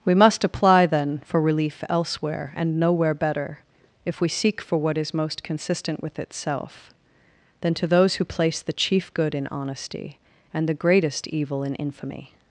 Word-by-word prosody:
We 180 -4 +4
must 215 +2 +7
apply, 185 -1 +6
then, 145 -2 -1
for 165 - +1
relief 155 -1 0
elsewhere, 155 -3 -3
and 165 -1 -1
nowhere 165 -1 +3
better 150 -1 -3 0.4
(if 175 - -5
we 175 -2 +2
seek 215 +6 +1
for 165 - -1
what 155 0 -1
is 155 -1 -3
most 155 -2 -3
consistent 160 0 -4
with 155 -2 -9
itself) - - -7 0.6
than 170 -1 0
to 175 - -1
those 180 +2 +5
who 185 - -1
place 165 -2 -1
the 160 - -4
chief 190 +1 0
good 155 -2 -1
in 140 -1 -3
honesty, 135 0 -8 0.4
and 160 0 0
the 160 - +1
greatest 170 -1 +2
evil 145 -3 -3
in 140 0 -4
infamy. 140 -2 -9
160 Hz, 175 wpm, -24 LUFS, 150-175 Hz, 0.6 s, must